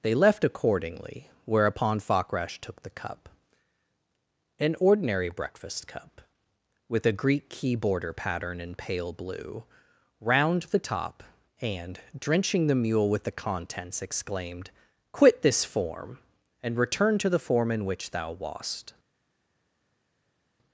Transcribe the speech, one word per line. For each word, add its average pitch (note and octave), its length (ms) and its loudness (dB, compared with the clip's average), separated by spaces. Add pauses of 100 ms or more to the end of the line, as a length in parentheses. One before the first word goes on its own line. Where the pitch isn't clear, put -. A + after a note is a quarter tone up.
They A2+ 140 2
left G3 280 6
accordingly; F#2 840 -2 (160)
whereupon G#2+ 540 2
Fakrash F#2 600 -2
took - 220 -14
the - 80 -12
cup - 400 -12 (1300)
an D#3 200 2
ordinary C#3+ 500 4
breakfast - 580 -10
cup - 340 -16 (680)
with A2+ 180 0
a A#2 60 8
Greek C3+ 380 0
key B2+ 240 -2
border F#2 400 0
pattern F2 480 -4
in F2 140 -8
pale F2 360 -4
blue F2+ 520 -10 (560)
round C#3+ 440 2
the - 160 0
top - 440 -4 (380)
and, F#2 380 -6 (180)
drenching E3 500 2
the C#3+ 80 4
mule A2 340 4
with G#2 140 2
the G#2 80 -2
contents, F2+ 680 -8
exclaimed, F#2 680 -6 (420)
"Quit - 300 6
this - 240 2
form F2 540 -6 (420)
and A#2+ 160 -4
return G3+ 420 2
to F#3+ 100 0
the F3 100 2
form A#2 320 2
in G#2+ 140 -2
which F#2+ 260 -6
thou E2 200 -6
wast!" - 640 -10 (1800)